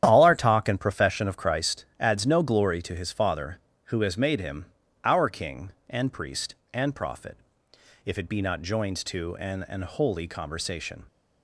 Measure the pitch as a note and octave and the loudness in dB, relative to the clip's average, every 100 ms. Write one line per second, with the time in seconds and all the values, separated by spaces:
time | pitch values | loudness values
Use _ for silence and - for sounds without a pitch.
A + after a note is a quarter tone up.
0 | A#2 C3 E3+ D#3+ A#2+ A2 G#2+ G2 G#2+ - | 8 10 8 6 4 4 2 0 -2 2
1 | G2 - G2+ F#2 F#2 D#2+ E2 - - _ | 2 2 -4 -2 -2 0 -2 -6 -12 _
2 | A#2 G#2 A2+ E3 C#3+ G#2+ G2+ F2 - E2+ | 0 0 2 2 4 4 4 0 -4 -8
3 | F2+ - G#2 D#2 C#2+ E2 _ _ - A#2 | -8 0 0 0 -6 -12 _ _ -6 -2
4 | G#2 F#2 C#3+ C#3+ D#2 D2 - _ _ _ | 0 0 -2 -2 -4 -10 -14 _ _ _
5 | A#2 E3+ C#3+ - D#2+ B1+ F#2 - - A#2+ | 0 2 2 -2 -8 -8 -14 -18 -8 -4
6 | C3 - D2 C2+ - - _ A#2+ C#3+ C#3 | -4 -4 -8 -6 -8 -12 _ -4 -4 -4
7 | D2+ A#1+ - - _ _ _ _ - _ | -8 -8 -14 -18 _ _ _ _ -20 _
8 | - G2 E2+ G#2 F#2+ E2 E2+ A2 G2+ F#2 | -6 -6 -4 -2 -2 -2 -2 -2 -2 -4
9 | - F#2 E2+ - F#2+ F#2+ - G2 F2 - | -6 -6 -6 -6 -6 -6 -8 -8 -8 -2
10 | C#3+ E2+ E2+ - D2+ E2 - E2+ - - | -2 -2 -6 -8 -8 -6 -6 -8 -10 -14
11 | - _ _ _ | -18 _ _ _